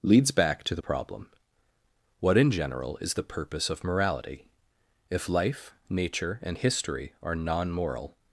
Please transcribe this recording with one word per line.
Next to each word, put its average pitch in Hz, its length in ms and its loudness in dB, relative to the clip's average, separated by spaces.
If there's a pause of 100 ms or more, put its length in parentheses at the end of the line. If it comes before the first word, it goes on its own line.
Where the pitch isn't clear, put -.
leads 123 280 8
back 78 320 2
to - 120 -4
the - 100 -6
problem: - 520 -6 (880)
What 92 180 6
in 139 140 6
general 65 500 -4
is 90 120 -4
the - 100 -2
purpose - 460 -6
of - 140 -4
morality, 90 640 -2 (640)
if 90 200 -4
life, 87 440 0 (160)
nature, 92 520 -4
and 87 160 -4
history 71 640 -2
are" 85 140 -4
non 82 360 -2
moral 85 440 -4 (160)